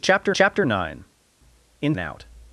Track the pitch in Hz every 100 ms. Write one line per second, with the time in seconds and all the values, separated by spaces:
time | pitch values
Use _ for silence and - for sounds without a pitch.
0 | - 196 - 185 196 - 170 101 82 65
1 | - _ _ _ - _ _ _ 147 139
2 | 80 - - - -